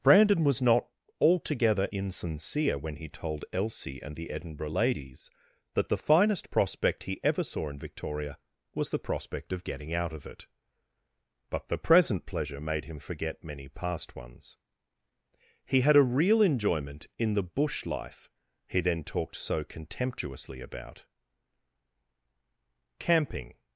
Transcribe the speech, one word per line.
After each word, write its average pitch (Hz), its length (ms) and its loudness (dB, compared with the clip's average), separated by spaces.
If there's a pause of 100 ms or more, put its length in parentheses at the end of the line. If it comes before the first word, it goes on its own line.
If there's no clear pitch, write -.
Brandon 190 400 6
was 143 180 2
not 123 260 4 (320)
altogether 117 720 4
insincere 95 880 -2
when 76 180 -4
he 78 120 -8
told 78 440 -6
Elsie 92 480 -4
and 76 140 -8
the 80 160 -6
Edinburgh 78 400 -4
ladies 80 640 -2 (420)
that - 160 0
the 101 80 2
finest 190 540 2
prospect 95 540 0
he 98 180 -4
ever 147 200 0
saw 80 260 -4
in 71 100 -8
Victoria 76 580 -6 (380)
was 147 160 -2
the 147 80 -2
prospect - 540 -4
of 90 100 -4
getting 73 300 -4
out 85 200 0
of 73 140 -8
it, - 200 -14 (1000)
but 80 200 -4
the 82 100 0
present 160 480 4
pleasure 73 340 -4
made 78 240 -2
him 78 140 -8
forget 78 460 -6
many 71 220 -8
past - 480 -6
ones. - 420 -14 (1080)
He 131 160 2
had 143 160 6
a 143 60 8
real 175 400 4
enjoyment 87 640 0 (100)
in 110 160 0
the 101 100 2
bush 139 440 -2
life 62 420 -6 (400)
he 92 120 0
then 85 200 0
talked - 360 -4
so 80 260 -2
contemptuously 76 960 -6
about. 62 480 -12 (1900)
Camping 143 580 0 (200)